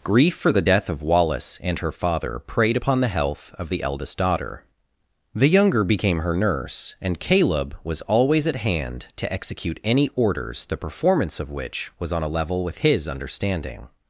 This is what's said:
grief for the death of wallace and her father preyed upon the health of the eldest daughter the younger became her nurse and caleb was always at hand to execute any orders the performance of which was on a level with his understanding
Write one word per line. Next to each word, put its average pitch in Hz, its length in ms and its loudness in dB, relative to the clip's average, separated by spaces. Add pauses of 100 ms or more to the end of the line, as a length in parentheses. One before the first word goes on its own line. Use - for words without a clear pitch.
grief 131 300 4
for - 180 2
the 104 120 4
death 92 280 2
of 76 140 -4
wallace 78 580 2
and 87 180 -2
her 80 120 -2
father 73 480 -4
preyed 113 380 0
upon 127 260 2
the 127 60 2
health 73 500 -2
of 85 120 -8
the 85 120 -2
eldest 69 380 -4
daughter 82 440 -2 (720)
the 123 160 4
younger 180 340 4
became 90 360 2
her 85 180 0
nurse 87 640 -2
and 92 180 -2
caleb 87 640 2
was 82 200 -4
always 139 440 2
at 147 100 -2
hand 80 580 -4
to - 180 -4
execute - 500 -4
any 131 260 2
orders 67 580 -2
the 78 100 -4
performance 101 600 -2
of 76 100 -6
which 69 480 -6
was 82 160 -4
on 82 80 0
a 78 80 -2
level 82 340 -2
with 85 180 -6
his 104 280 2
understanding 67 800 -4 (220)